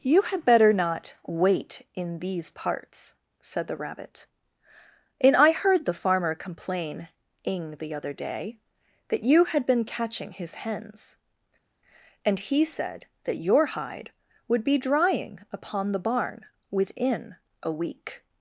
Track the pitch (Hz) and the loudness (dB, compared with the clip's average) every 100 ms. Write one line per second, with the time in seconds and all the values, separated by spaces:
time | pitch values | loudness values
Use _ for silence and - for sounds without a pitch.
0 | 262 339 - 370 254 233 214 202 170 165 | 6 4 4 0 6 8 8 6 0 -2
1 | - - - 165 185 180 - - - - | -8 -12 -8 2 4 2 -2 -12 -10 -8
2 | 175 170 185 185 165 - - - - - | -6 -6 -4 -4 -6 -4 -4 -4 -8 -10
3 | - _ _ _ - - 170 160 147 - | -10 _ _ _ -6 -6 -6 -8 -8 -10
4 | - - - _ _ _ _ - - _ | -14 -16 -20 _ _ _ _ -20 -20 _
5 | _ _ 262 262 302 320 392 370 - 175 | _ _ 4 8 6 6 2 2 2 -2
6 | 190 185 170 160 190 170 - 180 156 165 | 0 2 0 -4 -8 -10 -6 -4 -4 -8
7 | 170 _ _ _ - 190 160 151 156 151 | -12 _ _ _ -4 -4 -6 -8 -8 -6
8 | 143 143 143 113 180 240 _ _ _ _ | -6 -6 -6 -6 -8 -10 _ _ _ _
9 | _ - 208 320 349 302 254 247 226 - | _ -2 4 4 6 2 2 2 0 -4
10 | 226 - 147 - 170 - 220 208 - - | -4 -4 -8 -8 -10 -8 -6 -8 -10 -8
11 | - - _ _ _ _ _ _ _ _ | -8 -8 _ _ _ _ _ _ _ _
12 | _ _ - 196 - 277 302 - 90 87 | _ _ -2 -2 0 2 2 0 -6 -8
13 | - _ - 151 165 254 311 170 131 - | -18 _ -6 -4 2 4 4 -2 -8 -10
14 | - _ _ _ _ 233 226 285 262 285 | -14 _ _ _ _ 0 2 0 2 2
15 | 359 254 - - - - - 202 202 196 | 2 0 -4 -14 -14 -14 -6 -4 -2 -2
16 | 208 247 165 90 - _ _ 196 196 - | 0 -2 -2 -8 -20 _ _ -2 -2 0
17 | 254 190 - - _ _ 165 156 156 - | -2 -2 -6 -18 _ _ -6 -4 -6 -6
18 | - - _ _ | -16 -16 _ _